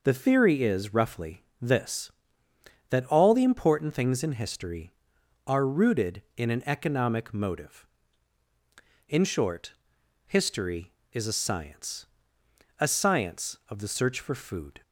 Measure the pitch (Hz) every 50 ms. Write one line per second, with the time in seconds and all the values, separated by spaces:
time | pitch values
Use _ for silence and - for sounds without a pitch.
0 | _ 135 131 - - 262 262 262 240 190 151 135 127 110 95 95 98 104 101 113
1 | 113 - - - 85 80 82 - _ _ _ _ 120 120 131 113 - - - -
2 | - - _ _ _ _ _ _ _ _ _ _ _ - _ _ _ _ - 127
3 | 127 - 151 156 180 208 226 262 254 254 240 - - 170 151 151 151 151 135 -
4 | 123 127 127 127 - 156 139 107 113 - - - - 87 85 82 78 82 _ _
5 | _ _ _ _ _ _ _ _ _ - 135 135 139 135 135 160 214 240 220 139
6 | 98 87 90 101 _ _ _ - 120 117 117 127 - 143 147 - - 165 143 131
7 | 123 120 113 113 113 - - 104 104 98 85 76 73 71 - - _ _ _ _
8 | _ _ _ _ _ _ _ _ _ _ _ _ _ _ _ - _ _ _ _
9 | _ _ 147 156 190 185 - - 117 92 85 85 - - _ _ _ _ _ _
10 | _ _ _ _ _ _ - 196 190 - - 117 95 90 87 85 87 - _ _
11 | _ _ _ 120 107 110 104 - - - 104 87 78 73 73 _ - - - -
12 | - _ _ _ _ _ _ _ _ _ _ _ _ _ _ _ 151 147 - -
13 | - 196 190 143 101 87 82 - - - - _ _ _ 110 101 107 101 - -
14 | 127 127 127 - - - 139 - - - 104 85 76 69 _ - _ _